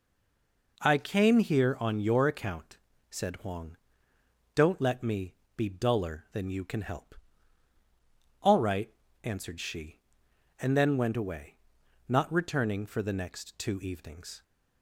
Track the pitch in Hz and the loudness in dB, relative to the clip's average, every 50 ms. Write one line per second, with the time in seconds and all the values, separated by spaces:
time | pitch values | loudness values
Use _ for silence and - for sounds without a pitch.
0 | _ _ _ _ _ _ _ _ _ _ _ _ _ _ _ _ - 147 151 143 | _ _ _ _ _ _ _ _ _ _ _ _ _ _ _ _ 2 2 2 2
1 | - - - 196 208 220 240 233 196 - 160 135 127 127 131 - 117 110 107 107 | 0 -2 2 4 6 6 6 6 4 4 4 4 4 4 2 0 -2 -2 -2 0
2 | 101 107 113 127 135 151 147 - - 107 87 80 - _ - _ _ _ _ _ | 0 2 2 4 2 2 0 -4 -6 -6 -6 -8 -12 _ -20 _ _ _ _ _
3 | _ _ - - 110 92 87 - - 98 87 85 82 78 80 _ _ _ _ _ | _ _ -10 -8 -6 -6 -8 -8 -10 -8 -8 -8 -10 -12 -16 _ _ _ _ _
4 | _ _ _ _ _ _ _ _ _ _ _ - 147 170 190 - 131 127 127 131 | _ _ _ _ _ _ _ _ _ _ _ 4 4 4 4 0 0 -2 -2 -2
5 | - 117 107 98 95 90 _ _ _ _ _ - 113 104 95 90 120 120 123 107 | -4 -4 -2 -4 -6 -8 _ _ _ _ _ -4 -4 -4 -2 0 2 2 2 2
6 | 90 82 78 80 - _ _ 110 92 95 95 95 92 - - 110 92 - 90 - | 0 -2 -6 -10 -14 _ _ -6 -6 -4 -4 -6 -6 -6 -8 -8 -6 -6 -10 -10
7 | _ _ - - _ _ _ _ _ _ _ _ _ _ _ _ _ _ _ _ | _ _ -20 -20 _ _ _ _ _ _ _ _ _ _ _ _ _ _ _ _
8 | _ _ _ _ _ _ _ _ - 196 214 180 120 104 98 98 110 - _ _ | _ _ _ _ _ _ _ _ 4 6 6 6 6 2 2 0 -2 -6 _ _
9 | _ _ _ _ - 123 104 95 - - 87 85 - - - 85 78 78 - _ | _ _ _ _ -6 -6 -6 -6 -6 -10 -10 -10 -10 -8 -8 -10 -10 -12 -16 _
10 | _ _ _ _ _ _ _ _ _ _ _ _ - 131 135 143 143 147 143 127 | _ _ _ _ _ _ _ _ _ _ _ _ -2 2 4 4 4 4 2 2
11 | 120 117 113 120 104 95 85 76 71 - _ _ _ _ _ _ _ _ _ _ | 0 0 0 -2 -4 -4 -6 -10 -12 -18 _ _ _ _ _ _ _ _ _ _
12 | _ - 120 135 156 - 160 175 170 - - 143 120 107 101 98 107 - - 117 | _ 0 0 0 0 2 -2 -2 -2 0 -2 0 0 0 0 -2 -6 -4 -4 -4
13 | 101 104 98 95 90 87 - - - - _ - - 117 98 95 98 95 90 80 | -2 -2 -2 -2 -4 -6 -10 -14 -16 -16 _ -8 -6 -6 -4 -4 -6 -8 -8 -8
14 | - 80 78 85 87 - - - _ _ _ _ _ _ _ _ | -12 -16 -18 -16 -16 -16 -18 -18 _ _ _ _ _ _ _ _